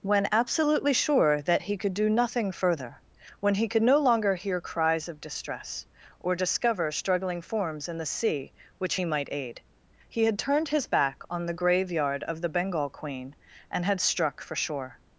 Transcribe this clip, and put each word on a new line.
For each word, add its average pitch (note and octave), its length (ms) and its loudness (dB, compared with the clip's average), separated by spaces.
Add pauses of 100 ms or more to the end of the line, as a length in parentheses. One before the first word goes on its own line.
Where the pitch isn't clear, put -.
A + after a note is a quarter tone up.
When G3 280 2
absolutely C#4+ 640 2
sure D#3+ 480 4
that E3+ 220 2
he G3+ 120 -2
could F#3+ 160 -2
do G#3 160 0
nothing A3 460 0
further, C#3+ 480 -2 (400)
when G3+ 140 2
he G#3+ 120 0
could A3 160 2
no B3+ 160 6
longer A3+ 380 4
hear F#3 260 -2
cries D#3+ 460 0
of D3+ 120 -12
distress, - 680 -10 (320)
or F3+ 160 0
discover F#3 560 0
struggling F3+ 500 0
forms E3 480 -4
in E3 80 -6
the D#3+ 80 -4
sea D3+ 480 -2 (240)
which F3+ 240 -2
he F#3 60 0
might D3+ 260 -2
aid, C3 300 -8 (480)
he A3+ 160 0
had G#3+ 120 2
turned D4 300 0
his D4 200 0
back C#3+ 440 0
on F3 140 -2
the E3+ 160 -4
graveyard F3 640 2
of E3 160 -4
the E3+ 80 -2
Bengal F3 400 -2
Queen C3+ 480 -10 (340)
and F3 140 -2
had F#3+ 160 0
struck - 400 -2
for - 160 -8
shore. C3+ 420 -6 (200)